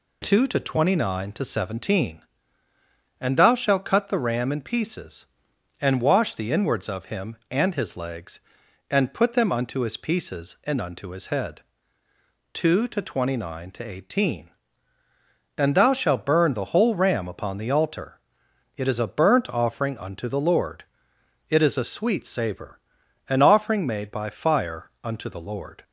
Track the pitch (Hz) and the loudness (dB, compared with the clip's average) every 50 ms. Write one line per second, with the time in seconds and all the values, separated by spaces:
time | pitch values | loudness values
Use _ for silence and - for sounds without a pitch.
0 | _ _ _ _ - - 196 220 262 262 - 151 - - - 156 156 180 196 165 | _ _ _ _ 0 2 4 4 4 2 -2 -4 -4 -2 0 0 2 2 2 0
1 | 117 98 92 92 98 101 104 - 135 - - 113 95 92 110 110 - - 202 190 | 0 0 -2 -4 -4 -6 -6 -6 -6 -4 -2 -4 -4 -4 -4 -6 0 0 2 2
2 | 131 87 82 - _ _ _ _ _ _ _ _ _ _ _ _ _ _ _ _ | 0 -2 -6 -14 _ _ _ _ _ _ _ _ _ _ _ _ _ _ _ _
3 | _ _ _ _ 131 131 135 135 170 226 254 240 - - 202 185 190 - 208 202 | _ _ _ _ -4 -2 4 6 6 6 6 4 2 2 2 2 2 2 0 0
4 | - - 214 160 123 117 117 120 123 131 147 151 143 - 240 240 220 - - - | 2 0 -2 0 0 0 0 0 0 -2 -2 -4 -4 -4 -4 -4 -2 -4 -6 -10
5 | 78 80 - - - _ _ _ _ _ _ _ _ _ _ _ 147 139 131 127 | -10 -12 -14 -16 -16 _ _ _ _ _ _ _ _ _ _ _ 0 0 2 2
6 | 117 135 170 214 226 - - - 110 107 135 190 208 165 120 98 - - 98 92 | 4 4 4 4 2 0 -4 -6 -4 -2 0 0 2 0 0 -2 -2 -6 -6 -6
7 | - - 113 95 98 107 117 _ _ _ 131 135 160 196 180 151 113 87 - 92 | -6 -8 -8 -8 -8 -10 -12 _ _ _ -2 0 0 0 0 -2 -4 -4 -6 -8
8 | 85 85 85 85 92 - - - _ _ _ _ _ _ _ _ _ _ 143 139 | -8 -8 -8 -10 -12 -14 -16 -18 _ _ _ _ _ _ _ _ _ _ 2 2
9 | 135 131 - - 233 240 233 247 226 196 127 120 123 120 - 135 123 110 - - | 2 2 2 0 0 2 2 0 0 2 0 -2 -2 -2 -2 -2 -2 -2 -4 -6
10 | - - 170 180 - - 95 85 85 - - _ _ 147 147 123 92 90 90 - | -4 -2 -2 -2 -2 -4 -8 -10 -10 -12 -16 _ _ -4 -4 -4 -4 -6 -8 -10
11 | - 90 90 92 - - 151 139 113 80 76 - _ _ _ _ _ _ _ _ | -12 -12 -10 -10 -6 -4 -4 -4 -4 -6 -10 -14 _ _ _ _ _ _ _ _
12 | _ _ _ _ _ _ _ _ _ _ _ - - 165 170 208 240 233 - 208 | _ _ _ _ _ _ _ _ _ _ _ 0 2 2 4 2 0 0 -4 -6
13 | 190 - - 135 127 131 135 120 98 82 80 82 87 90 - - 117 117 92 95 | -6 -4 -2 -2 0 0 -2 -4 -4 -6 -8 -8 -10 -12 -12 -12 -10 -10 -10 -12
14 | 95 _ - 196 214 170 104 76 - - _ _ _ _ _ _ _ _ _ _ | -12 _ -2 0 0 0 0 -4 -10 -18 _ _ _ _ _ _ _ _ _ _
15 | _ _ _ _ _ _ _ _ _ _ _ - 143 139 139 175 214 262 269 - | _ _ _ _ _ _ _ _ _ _ _ 0 0 2 4 6 4 4 4 2
16 | - 170 139 110 - - 147 170 170 156 120 107 95 - - 175 220 240 214 170 | 2 2 2 2 2 2 2 4 4 2 0 -2 -4 2 4 4 4 4 2 2
17 | 185 196 156 101 90 90 87 - 107 98 95 101 110 117 139 151 160 151 - - | 0 2 2 0 -2 -6 -6 -4 -4 -4 -4 -4 -2 0 0 0 0 0 -4 -10
18 | 78 - - _ _ _ _ _ _ _ _ _ _ _ _ - 131 131 120 113 | -10 -12 -16 _ _ _ _ _ _ _ _ _ _ _ _ -2 0 0 2 0
19 | 117 101 - - 156 190 233 254 226 - - 120 120 117 - - 139 139 135 - | -2 -2 2 4 4 6 6 4 2 0 -2 0 0 0 0 -2 -4 -4 -4 -6
20 | - 95 95 - - 117 131 143 147 165 180 147 90 78 76 - - _ _ _ | -10 -10 -8 -6 -6 -4 -2 0 0 2 2 2 0 -2 -6 -12 -20 _ _ _
21 | _ _ _ _ _ _ _ _ _ _ 156 156 156 139 - 135 117 - - - | _ _ _ _ _ _ _ _ _ _ 2 4 4 4 2 0 -2 -2 -4 -2
22 | 214 240 208 160 - - - 127 117 110 95 - 78 - - _ _ _ _ _ | -2 -2 -2 -2 -2 -4 -4 -2 -2 -2 -4 -6 -12 -18 -18 _ _ _ _ _
23 | _ _ _ _ _ - 135 135 139 160 202 214 - - 220 208 180 123 110 104 | _ _ _ _ _ -2 4 6 8 8 8 6 4 0 -2 -2 0 -2 -2 -4
24 | 104 104 - 107 107 104 - - - 165 156 131 92 85 82 82 - _ _ _ | -6 -6 -6 -6 -6 -6 -8 -2 0 2 2 2 0 -2 -6 -10 -12 _ _ _
25 | - 117 113 110 - 120 - 87 82 95 107 98 78 62 - - - _ | -6 -6 -6 -6 -8 -8 -8 -8 -8 -6 -8 -8 -8 -10 -14 -18 -20 _